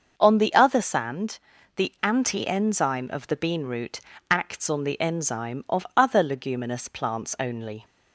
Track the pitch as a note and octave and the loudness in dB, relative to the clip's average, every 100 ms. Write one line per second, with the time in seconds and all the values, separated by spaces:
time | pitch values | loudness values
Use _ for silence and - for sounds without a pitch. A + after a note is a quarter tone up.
0 | _ _ G#3 G#3+ G#3+ - B3+ B3+ - C#3 | _ _ 6 6 4 6 6 4 0 -2
1 | A#2 C#3+ G#3+ - _ _ _ - F#3+ _ | -2 -6 -8 -8 _ _ _ -4 -4 _
2 | G3+ B3 B3 - - F#3+ G#3+ G3+ C#3+ C3 | 0 2 0 -2 -2 0 0 2 0 0
3 | B2+ D3 - D3 E3 E3+ C3 A#2+ A#2+ - | -4 -8 -4 -2 -2 -2 -4 -4 -6 -10
4 | - - _ F3 - - - D3 C#3+ - | -18 -20 _ -2 -2 -10 -4 -2 -2 -2
5 | E3 E3+ D3+ A2+ A#2 B2+ - F#3 - - | -2 -2 -4 -4 -6 -8 -4 -4 0 2
6 | C4 G#3+ D#3 C3+ C3+ B2 A#2+ B2 - - | 4 4 2 -2 -4 -4 -4 -6 -8 -6
7 | A#2+ A2+ A2 - B2+ A#2 A2+ G#2+ _ _ | -4 -4 -6 -6 -6 -6 -8 -10 _ _
8 | _ | _